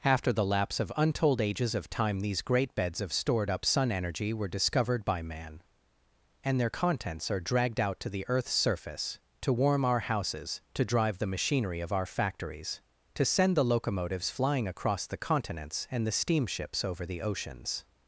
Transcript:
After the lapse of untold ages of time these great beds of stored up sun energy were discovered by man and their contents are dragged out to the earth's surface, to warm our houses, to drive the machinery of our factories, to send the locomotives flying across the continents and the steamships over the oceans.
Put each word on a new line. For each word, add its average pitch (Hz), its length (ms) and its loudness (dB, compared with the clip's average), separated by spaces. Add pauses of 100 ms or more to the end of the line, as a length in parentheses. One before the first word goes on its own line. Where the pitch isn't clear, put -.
After 131 300 4
the 104 120 2
lapse 98 340 0
of 92 180 -2
untold 151 420 4
ages 113 360 0
of - 120 -2
time 104 340 0
these 101 200 -2
great 127 320 0
beds 90 280 -2
of 92 120 -4
stored 110 380 0
up 92 120 -2
sun 131 280 2
energy 95 420 -2
were 107 140 -2
discovered 113 580 0
by 87 160 0
man 80 400 -8 (800)
and 131 160 2
their 120 120 2
contents 113 640 -2
are 98 100 0
dragged 120 400 0
out 101 200 0
to 104 100 -4
the 95 180 -4
earth's 127 240 0
surface, - 680 -2 (220)
to 131 140 2
warm 139 340 4
our 123 140 4
houses, 92 640 -2 (120)
to 135 100 2
drive 110 360 2
the 98 100 0
machinery 95 500 0
of 85 120 -2
our 95 160 2
factories, 85 760 -4 (320)
to 139 100 0
send 185 320 4
the 147 80 4
locomotives 98 680 0
flying 131 340 0
across 98 400 -2
the - 120 -6
continents 82 720 -4
and 117 160 0
the 110 100 0
steamships - 680 0
over 92 220 -4
the 87 160 -4
oceans. 80 640 -6 (220)